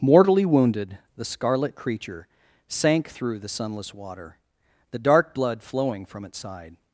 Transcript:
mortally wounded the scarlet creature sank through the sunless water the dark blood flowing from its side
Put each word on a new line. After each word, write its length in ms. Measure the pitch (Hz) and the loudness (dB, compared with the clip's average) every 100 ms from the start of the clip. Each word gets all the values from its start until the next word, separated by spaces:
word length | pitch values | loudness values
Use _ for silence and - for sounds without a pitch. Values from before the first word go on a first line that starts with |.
mortally 420 | 135 160 196 196 | 8 8 8 4
wounded 520 | 190 143 123 107 98 95 _ | 4 4 4 0 -8 -14 _
the 80 | - | -12
scarlet 520 | 117 - 120 131 139 | -12 -6 -2 -2 -4
creature 520 | - 135 110 - 87 82 _ _ _ _ | -6 -8 -8 -10 -16 -18 _ _ _ _
sank 400 | - 156 160 151 | -2 0 0 -2
through 300 | - 123 110 | -8 -8 -6
the 100 | 101 | -10
sunless 460 | - 110 107 98 | -8 -8 -8 -12
water 460 | 101 98 92 82 _ _ _ _ _ _ | -16 -16 -14 -16 _ _ _ _ _ _
the 80 | 120 | -2
dark 380 | 131 156 165 | 4 4 4
blood 260 | 131 123 113 | -4 -4 -4
flowing 460 | - 131 135 101 95 | -6 -4 -2 -4 -12
from 180 | 107 | -14
its 140 | 98 - | -14 -14
side 400 | 104 95 82 85 _ | -14 -14 -16 -20 _